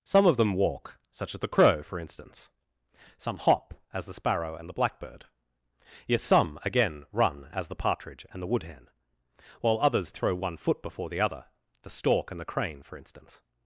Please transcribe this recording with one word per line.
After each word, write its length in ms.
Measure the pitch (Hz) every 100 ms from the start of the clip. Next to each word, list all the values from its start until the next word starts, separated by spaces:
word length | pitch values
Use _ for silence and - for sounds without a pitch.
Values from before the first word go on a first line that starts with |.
Some 220 | - 196
of 120 | 196 120
them 160 | 107
walk, 460 | 92 92 69 - - _
such 240 | - 98
as 60 | 98
the 60 | -
crow, 360 | - 147 78
for 160 | 76 90
instance; 500 | 80 - - - - _ _ _ _ _ - _
some 200 | 120 92
hop, 380 | - 110 _ - _
as 120 | 95
the 80 | 90
sparrow 420 | 92 - 95 82
and 120 | 80 85
the 60 |
blackbird; 520 | - 123 _ 67 64 - _ _ _ _ _ - - -
yet 140 | 117
some, 380 | - 185 87 73
again, 420 | - 123 101 73 71
run, 380 | 107 107 71 69
as 160 | 95 87
the 80 |
partridge 500 | - 110 87 - - -
and 100 | 95
the 60 | 90
woodhen; 420 | 117 85 78 69 _ _ _ _ _ - -
while 180 | 113 110
others 300 | 143 120 87
throw 240 | - 110
one 220 | 90 92 82
foot 240 | - 156
before 280 | 85 - 85
the 120 | 85
other, 240 | 107 69 - _ _ _
the 60 | -
stork 420 | - 143 101 -
and 80 | 87
the 60 |
crane, 360 | 82 - 95 71
for 160 | - 73
instance. 440 | - - - - _ _